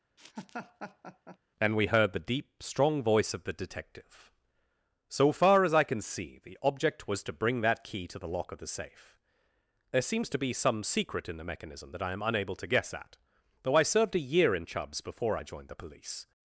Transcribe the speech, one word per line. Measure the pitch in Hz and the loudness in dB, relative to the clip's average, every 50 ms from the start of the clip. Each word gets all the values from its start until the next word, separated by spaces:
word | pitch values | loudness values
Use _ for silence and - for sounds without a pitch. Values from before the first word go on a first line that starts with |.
| _ _ _ _ - - _ 226 185 _ _ 240 - - _ _ 208 196 _ _ - 180 185 _ _ - - _ _ _ _ _ | _ _ _ _ -20 -16 _ -14 -14 _ _ -14 -14 -14 _ _ -16 -16 _ _ -20 -20 -20 _ _ -20 -20 _ _ _ _ _
And | 110 107 110 | 0 0 2
we | 107 104 | 2 2
heard | 87 113 113 107 101 95 | 4 6 4 4 4 2
the | 92 | -4
deep | 82 - 120 143 - _ _ _ | -4 -2 -4 -4 -4 _ _ _
strong | - - - - 135 156 156 147 | -14 -6 2 2 4 4 4 2
voice | 117 110 107 107 101 - - | 2 4 4 4 4 2 -4
of | 95 - | -8 -8
the | - 85 | -8 -6
Detective: | - 95 - - 87 - _ _ - - _ - - - _ _ _ _ _ _ _ _ _ _ _ _ _ _ _ _ _ | -6 -8 -8 -8 -12 -12 _ _ -20 -20 _ -20 -20 -20 _ _ _ _ _ _ _ _ _ _ _ _ _ _ _ _ _
"So | - - 135 147 | 2 4 4 4
far | 147 - 175 190 196 196 190 | 6 6 6 8 8 8 6
as | 170 156 | 6 4
I | 156 147 | 4 4
can | - 127 107 | 2 -2 -4
see, | 98 - - - 90 69 64 65 _ | -4 -6 -8 -8 -8 -10 -12 -18 _
the | 90 92 - | -18 -14 0
object | - 139 143 135 160 151 - - - | 0 0 2 4 0 0 0 -2 -4
was | - 101 98 - | -4 -4 -4 -4
to | - - | -10 -4
bring | - 110 117 127 123 | 0 0 0 2 2
that | 107 113 113 - _ | 2 2 2 2 _
key | - - 98 90 - | -10 -8 -8 -8 -8
to | - 98 | -10 -10
the | - | -8
lock | 82 90 87 85 - | -4 -4 -4 -4 -6
of | - - | -8 -12
the | - | -10
safe. | - - - 78 69 _ - - - _ _ _ _ _ _ _ _ _ _ _ _ _ _ _ _ | -10 -8 -8 -10 -10 _ -20 -20 -20 _ _ _ _ _ _ _ _ _ _ _ _ _ _ _ _
There | - 131 | -2 -2
seems | 123 - 220 226 196 - | 0 0 -2 -2 -2 -2
to | - - | -4 -2
be | 139 131 120 | -2 -2 -2
some | - - 135 113 107 101 | 0 0 0 0 0 -4
secret | - - 113 98 - - 90 - - | -2 -2 -2 -2 -2 -4 -6 -6 -6
in | 85 | -10
the | 80 80 | -8 -8
mechanism | 87 82 - - 80 73 71 78 71 | -8 -8 -8 -10 -14 -14 -14 -14 -14
that | 76 90 | -8 -6
I | 95 90 | -4 -4
am | 92 101 104 | -4 -2 -2
unable | 113 117 104 101 95 95 | 0 0 0 -2 -4 -6
to | - - | -8 -4
guess | 87 123 120 - - - | 0 0 0 0 0 -10
at, | 71 71 _ - _ _ _ _ _ _ _ _ _ | -12 -12 _ -20 _ _ _ _ _ _ _ _ _
though | - 131 135 | -2 2 4
I | 160 156 | 4 4
served | - - 214 226 208 - | 4 4 2 2 2 0
a | 185 | -4
year | 143 123 147 180 170 123 98 | -4 0 2 4 4 4 2
in | 85 85 | 0 -2
Chubb's | - - 90 78 71 76 - | -4 -6 -6 -6 -6 -10 -10
before | - 92 - - 120 113 98 | -10 -10 -8 -4 -2 -2 -2
I | 78 | -2
joined | - - 85 73 71 67 | -4 -8 -12 -14 -12 -14
the | 67 | -14
police. | - 90 78 - - - - - - - _ _ _ _ _ | -14 -14 -16 -16 -16 -14 -14 -12 -12 -14 _ _ _ _ _